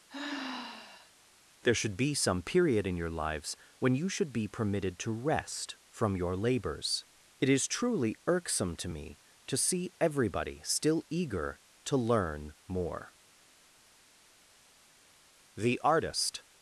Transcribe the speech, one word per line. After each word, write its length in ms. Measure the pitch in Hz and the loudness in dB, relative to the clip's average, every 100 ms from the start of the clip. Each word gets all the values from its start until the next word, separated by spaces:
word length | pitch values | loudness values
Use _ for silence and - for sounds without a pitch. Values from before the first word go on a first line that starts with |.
| _ 277 285 277 262 247 233 - - - - - - - _ - | _ -10 -8 -8 -8 -10 -10 -14 -18 -20 -20 -20 -20 -20 _ 0
There 100 | 127 | 2
should 220 | 110 113 92 | 2 0 0
be 180 | 139 | 0
some 280 | 143 - 90 | 2 2 2
period 440 | - 180 175 107 95 | 2 4 4 4 2
in 120 | 87 | -2
your 120 | 85 | -2
lives 460 | 82 78 78 - - - - | -2 -2 -4 -6 -12 -16 0
when 160 | 131 127 | 2 2
you 140 | 190 | 0
should 240 | - 170 | -2 -2
be 140 | 120 104 | -2 -4
permitted 500 | - 104 101 95 92 | -2 0 0 -2 -4
to 120 | 117 | -6
rest 680 | 110 139 123 - - - - - | -2 0 0 -2 -10 -10 -14 -20
from 240 | - 110 | -2 0
your 220 | 95 87 92 | 2 0 0
labors. 720 | 113 127 87 73 - - - - - - | 0 0 -2 -6 -4 -4 -6 -20 -20 0
It 80 | 135 | 4
is 200 | 135 - | 4 2
truly 480 | - 247 214 113 - - | 0 0 2 2 0 0
irksome 480 | 180 170 - 92 82 | 0 0 0 0 -2
to 120 | 92 | -6
me 320 | 78 73 73 - - - | -6 -10 -14 -20 -20 -4
to 100 | 131 | 0
see 380 | - 185 180 - | 0 0 -4 0
everybody 600 | 165 143 110 85 76 71 | 0 2 0 0 -4 -6
still 400 | - - 147 160 - | -4 0 2 2 -2
eager 520 | 165 160 92 71 - _ - | -4 -2 -2 -4 -6 _ -14
to 120 | - 139 | -2 0
learn 600 | 117 117 85 76 76 - - | 4 2 2 -4 -8 -14 -6
more. 480 | 92 85 73 - - - _ _ - - - - - - - - - - - - - - - - - - _ - | -4 -2 -6 -12 -20 -20 _ _ -20 -20 -20 -20 -20 -20 -20 -20 -20 -20 -20 -20 -20 -20 -20 -20 -20 -20 _ -18
The 240 | - 117 123 | -2 0 2
artist 580 | 135 160 90 - - - - - | 4 4 2 -2 -4 -6 -18 -20